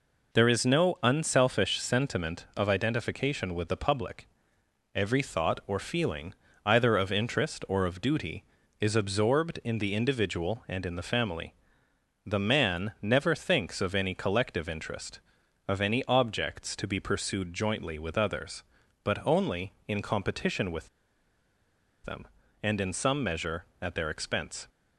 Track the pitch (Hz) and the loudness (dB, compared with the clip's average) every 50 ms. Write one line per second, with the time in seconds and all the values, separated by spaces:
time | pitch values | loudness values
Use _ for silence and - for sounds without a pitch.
0 | _ _ _ _ _ _ _ 113 117 120 120 113 - 131 131 151 180 185 170 - | _ _ _ _ _ _ _ 6 8 8 6 4 4 4 4 6 4 2 2 2
1 | - 120 131 156 160 - - 135 127 127 - - 95 - - - - - - 123 | 2 2 4 2 0 2 4 4 4 4 4 2 2 2 0 -4 -2 0 0 0
2 | 139 135 - 92 85 80 82 - - - _ - 104 104 98 92 - 110 117 120 | 0 0 -2 -2 -2 -2 -6 -8 -12 -12 _ -2 2 2 2 2 2 0 -2 -2
3 | - - 92 - - 139 143 - - 92 87 87 85 - 95 - - - 147 123 | -4 -4 -4 -2 -2 -2 -2 -2 -4 -4 -2 -4 -2 -2 -4 -2 0 0 0 0
4 | - - - - - _ _ _ _ _ _ _ _ _ _ _ _ _ _ 98 | -2 -8 -8 -14 -18 _ _ _ _ _ _ _ _ _ _ _ _ _ _ -2
5 | 101 101 123 139 143 - - - 80 87 - - - - 101 95 - - - 170 | 0 2 2 0 0 0 -2 0 0 0 0 -2 -2 -4 -4 -4 -4 -4 -2 -2
6 | 165 123 80 73 73 92 - _ _ _ _ _ _ 104 110 120 123 120 110 92 | -2 -2 -2 -4 -8 -10 -14 _ _ _ _ _ _ 4 6 6 6 6 6 4
7 | 98 87 95 101 113 123 - 107 135 160 - - - - 95 98 92 87 90 95 | 4 2 0 0 0 0 0 0 0 0 -4 -10 -4 -2 0 0 0 0 -2 -2
8 | - 127 156 143 - 82 85 92 _ _ _ _ _ _ _ _ 104 107 104 113 | 0 0 0 0 -2 -6 -8 -10 _ _ _ _ _ _ _ _ -2 2 2 2
9 | 101 98 95 104 107 113 135 151 160 170 - - _ 120 113 107 104 101 98 107 | 0 0 0 2 4 4 4 2 2 -2 -6 -8 _ -4 -2 -2 -2 0 0 2
10 | 120 131 135 120 104 90 - 90 85 87 110 123 - - 92 92 90 90 87 90 | 0 0 2 2 0 0 0 -2 -2 -2 -4 -4 -6 -6 -6 -4 -4 -4 -6 -6
11 | - - - 120 117 104 82 82 82 80 _ _ _ _ _ _ _ _ _ _ | -4 -2 0 0 0 0 -4 -6 -8 -12 _ _ _ _ _ _ _ _ _ _
12 | _ _ _ _ _ 98 101 101 98 104 135 151 131 98 87 85 95 107 - _ | _ _ _ _ _ -2 0 0 2 4 4 4 4 2 2 0 -2 -6 -6 _
13 | - 104 120 139 - 175 156 - - - 185 143 90 - - - 101 90 98 98 | 0 2 2 4 4 2 -2 -2 0 0 0 0 0 -4 -4 -2 -2 0 0 0
14 | 95 95 87 - - 101 98 117 127 - - 85 80 87 80 80 - - - - | 0 0 -4 -2 -2 0 2 2 0 0 -4 -6 -4 -4 -6 -8 -8 -10 -10 -10
15 | - - - - _ _ _ _ _ _ _ _ _ - 98 95 101 101 113 131 | -12 -14 -16 -18 _ _ _ _ _ _ _ _ _ -4 0 0 2 0 0 0
16 | 135 - 123 131 127 117 101 - 80 73 - - - - - - - 101 101 92 | 0 2 2 2 2 2 -2 -4 -4 -4 -6 -8 -10 -10 -6 -6 -4 -4 -4 -4
17 | - - 98 - - - - 98 95 87 87 - 110 107 110 - - 85 80 78 | -2 -2 -4 -2 -2 -4 -4 -4 -4 -4 -4 -4 -2 -2 -2 -4 -6 -8 -8 -6
18 | 80 82 80 110 107 95 - 69 - - - - _ _ _ _ _ _ _ _ | -8 -2 2 2 2 2 0 -6 -8 -10 -14 -16 _ _ _ _ _ _ _ _
19 | _ 104 101 104 - 123 156 190 202 143 90 87 92 104 _ _ _ - 107 101 | _ -2 -2 0 2 2 2 2 2 0 -4 -4 -6 -8 _ _ _ -4 -4 -4
20 | - - 117 104 95 110 101 - - 190 - - 113 92 82 80 - - _ _ | -2 0 -2 0 0 -2 -4 -2 -4 -4 -2 -2 -4 -2 -4 -6 -8 -10 _ _
21 | _ _ _ _ _ _ _ _ _ _ _ _ _ _ _ _ _ _ _ _ | _ _ _ _ _ _ _ _ _ _ _ _ _ _ _ _ _ _ _ _
22 | _ - - - - - _ _ _ _ _ _ - 104 107 101 98 95 90 - | _ -10 -10 -10 -12 -18 _ _ _ _ _ _ -2 0 0 0 -2 -2 -2 0
23 | - 135 135 147 127 92 82 82 - 82 80 85 - _ _ _ 90 90 - - | 0 0 0 0 -2 -2 -2 -2 -4 -4 -6 -6 -10 _ _ _ -8 -6 -4 -2
24 | 82 78 76 - - - - 98 78 73 - - - _ _ _ _ _ _ | -4 -4 -4 -6 -6 -4 -4 -4 -4 -6 -10 -14 -14 _ _ _ _ _ _